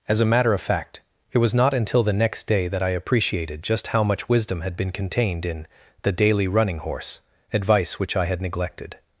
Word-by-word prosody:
As 110 +1 +4
a 115 - +5
matter 115 0 +4
of 95 - -1
fact, - - -4 0.3
it - - +2
was 115 -1 +3
not 125 +3 +4
until 120 -1 +2
the 105 -1 +1
next 110 +3 +1
day 100 -5 +1
that 95 +1 -3
I 95 - +1
appreciated 90 - -1
just 110 +3 +1
how 115 -1 +2
much 105 +1 -1
wisdom 110 -7 +1
had 95 0 -5
been 95 +1 -3
contained 95 -2 -2
in 80 -2 -6 0.3
The 100 - +1
Daily 100 +1 +3
Running 100 -4 +1
Horse, 80 - -4 0.3
advice 100 -3 +2
which 100 0 -2
I 90 - +2
had 90 0 -3
neglected. 90 -1 -6
100 Hz, 210 wpm, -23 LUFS, 90-110 Hz, 0.3 s, a